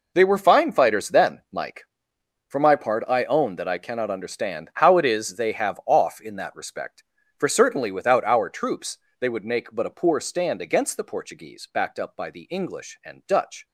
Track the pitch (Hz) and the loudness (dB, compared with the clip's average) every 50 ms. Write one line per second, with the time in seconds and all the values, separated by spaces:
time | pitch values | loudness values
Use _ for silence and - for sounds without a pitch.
0 | _ _ _ 170 185 190 202 196 - 170 202 277 339 294 - - 135 113 104 101 | _ _ _ 4 4 4 4 2 6 6 6 6 4 2 2 4 4 4 4 0
1 | - - 113 151 175 107 73 - _ _ - 87 76 62 _ - - _ _ _ | 0 4 4 4 4 4 0 -8 _ _ -8 -8 -8 -8 _ -18 -20 _ _ _
2 | _ _ _ _ _ _ _ _ _ _ - 139 147 151 147 143 - 120 107 113 | _ _ _ _ _ _ _ _ _ _ -4 2 6 6 4 4 2 -4 -2 -2
3 | 107 - 127 127 117 - 131 156 143 110 90 85 - 90 90 90 - - 120 117 | 0 0 0 0 0 2 2 0 0 0 -4 -6 -4 -4 -4 -6 -6 -8 -6 -6
4 | 110 101 98 95 92 - - - 117 101 85 78 82 - _ - 151 170 185 175 | -4 -4 -6 -8 -8 -14 -8 -6 -6 -6 -6 -8 -12 -12 _ 4 6 6 6 6
5 | 151 127 110 107 107 - 95 104 117 110 98 - 110 98 90 - _ 117 143 151 | 4 2 0 0 -4 -8 -6 -4 -4 -4 -2 -2 -4 -4 -4 -6 _ 0 2 2
6 | 92 78 - - - 110 104 98 87 76 _ 78 76 - _ 73 67 - _ _ | 2 0 -4 -12 -14 -14 -10 -10 -12 -12 _ -14 -18 -14 _ -12 -12 -12 _ _
7 | _ _ _ _ _ _ _ _ 151 139 - - 240 277 - 139 120 104 95 95 | _ _ _ _ _ _ _ _ -2 -2 4 4 2 2 2 -4 -6 -4 -6 -2
8 | - 120 127 117 101 104 120 117 98 82 - - - 254 160 - - - - _ | 2 2 2 2 4 2 2 2 2 -2 -6 -8 -6 -6 -6 -8 -8 -14 -14 _
9 | _ _ _ _ 127 127 117 107 95 110 120 117 - - 113 110 107 95 _ - | _ _ _ _ -6 -4 -4 -6 -6 -4 -6 -6 -6 -8 -8 -6 -6 -6 _ -2
10 | - 170 156 120 - - - 175 180 160 120 90 87 165 - 202 285 - - - | 0 0 0 0 -4 -6 -6 -4 -4 -4 -4 -6 -4 -2 -2 -2 -2 -2 -8 -10
11 | 208 - - 92 - - - - 82 71 55 50 - _ _ 110 95 - _ - | -12 -8 -10 -10 -10 -10 -18 -18 -18 -20 -18 -20 -20 _ _ -4 -4 -4 _ -10
12 | 92 - _ - 90 80 78 87 80 _ 165 196 185 131 87 71 - - - _ | -10 -10 _ -12 -12 -12 -12 -16 -14 _ -8 -8 -8 -8 -10 -14 -14 -16 -20 _
13 | _ - 69 67 _ - 190 165 - _ - - - _ | _ -20 -20 -20 _ -2 -2 -2 -2 _ -18 -20 -20 _